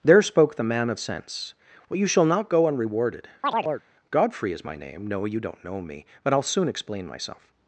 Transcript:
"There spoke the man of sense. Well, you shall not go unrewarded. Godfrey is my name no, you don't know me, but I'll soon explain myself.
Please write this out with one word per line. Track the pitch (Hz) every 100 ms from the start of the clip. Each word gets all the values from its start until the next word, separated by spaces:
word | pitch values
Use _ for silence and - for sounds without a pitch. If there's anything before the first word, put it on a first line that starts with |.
"There | - 196
spoke | 196 - 151
the | -
man | 113 117 117
of | 107
sense. | - 82 - - - _ _ - _
Well, | 185
you | 196
shall | 202
not | 160 180 214
go | 165
unrewarded. | 165 139 113 107 120 82 - - 285 226 160 135 _ _ _
Godfrey | 147 226 - 107
is | 82
my | -
name | 76 71 78 104
no, | 101
you | 107 107
don't | 104 -
know | 87 98
me, | 85 73 - -
but | 135
I'll | 139
soon | 131 - 165
explain | 104 - 101 87
myself. | 62 - - _ _